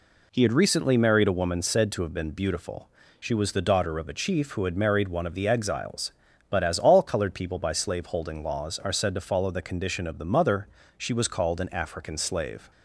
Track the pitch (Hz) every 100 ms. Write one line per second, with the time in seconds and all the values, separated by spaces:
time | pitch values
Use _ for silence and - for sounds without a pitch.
0 | _ _ _ - 117 123 196 165 135 123
1 | 117 107 98 90 87 87 - 117 107 -
2 | 82 82 78 76 98 85 - - - _
3 | - _ - 113 101 98 95 92 85 80
4 | 78 - - 175 143 - 92 87 107 101
5 | 98 85 85 87 101 120 101 69 50 -
6 | - _ _ _ _ 98 87 - 139 185
7 | 180 113 101 - 90 90 82 80 - 90
8 | - 87 82 78 78 71 76 - 98 -
9 | 104 92 - 95 95 87 - 90 90 -
10 | 85 76 82 135 156 101 - - - _
11 | - 120 117 - 82 85 92 90 80 -
12 | - 78 - 87 69 53 - _